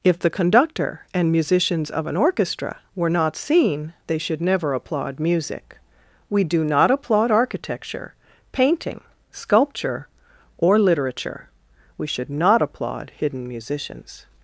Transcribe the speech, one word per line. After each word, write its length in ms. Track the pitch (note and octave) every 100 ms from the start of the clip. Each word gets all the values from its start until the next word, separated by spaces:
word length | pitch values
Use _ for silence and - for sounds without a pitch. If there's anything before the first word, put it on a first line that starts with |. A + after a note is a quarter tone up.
"If 140 | F#3 F3
the 120 | E3+
conductor 760 | - F3 G#3+ D#4+ - D3+ - -
and 180 | F3+ E3
musicians 580 | E3 D#3 F3+ - E3 D3+
of 180 | - D3+
an 80 | D#3
orchestra 640 | C#4+ F4+ F3 - C#3 - _ -
were 140 | E3+
not 260 | E3+ D#3+ -
seen 580 | - E4+ A#3 D3+ D#3 - -
they 100 | D#3+
should 220 | - D#3
never 340 | F3 F#3 D#3
applaud 460 | C3 - D3 C#3 C#3
music. 580 | D#3+ F3 D3 - _ - _ _ _ _ _
We 160 | G3+ E3+
do 180 | E3
not 260 | D3+ D3 F3
applaud 420 | C#4 - G#3+ A#3
architecture, 840 | A3 B3 - - B2 - - - _ _ _ _
painting, 500 | - C4 E4 - - - _ _
sculpture, 760 | - - G#3+ C4+ - - B2 - _ _ _ _ -
or 220 | E3+ G#3+
literature. 680 | G3 D#3 C3 - - - - _ _ _ _ -
We 100 | D3+
should 220 | - B2+
not 320 | C#3+ F3 A3
applaud 500 | D3+ - A#2 A#2+ B2+ -
hidden 320 | D3+ C3+ B2
musicians." 760 | A#2+ A2 D3 - - - - _ _